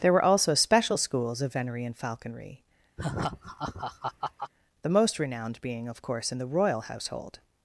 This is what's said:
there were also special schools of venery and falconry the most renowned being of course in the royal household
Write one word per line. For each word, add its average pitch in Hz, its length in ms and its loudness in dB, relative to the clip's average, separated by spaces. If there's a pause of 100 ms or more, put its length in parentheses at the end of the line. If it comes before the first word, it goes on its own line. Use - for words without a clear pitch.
there 180 100 6
were 180 120 6
also 185 320 6
special 220 420 4
schools 120 460 0
of 135 100 -2
venery 120 320 -4
and 117 100 -6
falconry 117 680 -10 (2250)
the 156 60 -4
most 208 300 4
renowned 117 420 -6
being 120 280 -6
of 117 120 -12
course 117 300 -4
in 127 80 -6
the 127 80 -4
royal 147 360 0
household - 580 -10 (240)